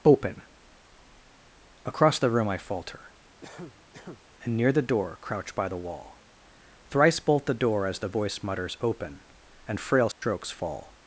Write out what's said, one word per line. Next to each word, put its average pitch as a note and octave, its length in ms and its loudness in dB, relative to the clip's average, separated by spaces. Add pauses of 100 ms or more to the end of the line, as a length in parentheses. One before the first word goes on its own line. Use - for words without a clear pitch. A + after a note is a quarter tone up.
"Open!" C3 380 6 (1400)
Across D3 340 2
the B2 120 4
room A2+ 180 2
I F#2+ 80 -2
falter, - 540 -10 (1300)
And A#2 120 -2
near A#2+ 140 4
the C#3+ 120 2
door A2+ 380 -2
crouch - 320 -8
by F#2+ 160 -4
the F#2 80 -6
wall; F2 460 -12 (640)
Thrice D3+ 320 4
bolt D3 280 2
the C3+ 80 0
door G#2+ 340 0
as F2+ 100 -4
the G2+ 100 -6
voice G#2 320 -4
mutters F#2+ 400 -6
"Open!" E2+ 380 -4 (480)
and G#2 140 -4
frail B2 280 2
strokes - 440 -4
fall. - 540 -10